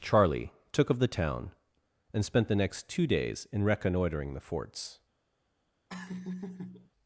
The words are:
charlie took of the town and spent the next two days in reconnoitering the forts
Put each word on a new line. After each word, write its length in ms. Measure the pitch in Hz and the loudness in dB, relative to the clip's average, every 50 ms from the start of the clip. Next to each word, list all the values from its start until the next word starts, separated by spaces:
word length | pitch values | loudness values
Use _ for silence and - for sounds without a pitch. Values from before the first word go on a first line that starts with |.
charlie 500 | - - - 107 101 85 69 60 60 - - _ _ _ | 0 4 6 6 6 6 4 -2 -6 -8 -14 _ _ _
took 180 | - - 143 - | 2 2 4 4
of 100 | 139 123 | 4 2
the 100 | 127 117 | 2 0
town 460 | - - 85 76 65 60 60 98 - _ _ _ _ _ _ _ _ _ _ _ - | 2 0 0 0 -2 -4 -6 -10 -14 _ _ _ _ _ _ _ _ _ _ _ -2
and 100 | 110 101 | -2 -2
spent 260 | - - 123 110 - | 2 2 0 2 4
the 80 | 107 | 2
next 320 | 101 98 90 - - - - | 2 2 2 -2 -8 -12 -6
two 180 | - - 175 | -2 0 2
days 420 | 123 101 76 64 58 53 - - _ | 2 2 2 2 -2 -4 -8 -10 _
in 140 | - 104 101 | -2 0 2
reconnoitering 720 | 104 104 - - 98 90 90 90 85 78 73 71 69 69 | 2 2 2 2 0 2 2 2 0 0 -2 -6 -6 -8
the 80 | - | -10
forts 580 | - - 85 76 - - - - - - - _ _ _ _ _ _ _ _ _ _ _ _ _ _ _ _ _ _ _ 185 - - - 185 - - 185 185 - 196 190 - - - - - - - _ _ _ _ | -8 -6 -6 -6 -6 -8 -12 -14 -14 -14 -16 _ _ _ _ _ _ _ _ _ _ _ _ _ _ _ _ _ _ _ -16 -14 -12 -12 -12 -10 -8 -8 -8 -8 -8 -10 -10 -12 -12 -14 -14 -18 -20 _ _ _ _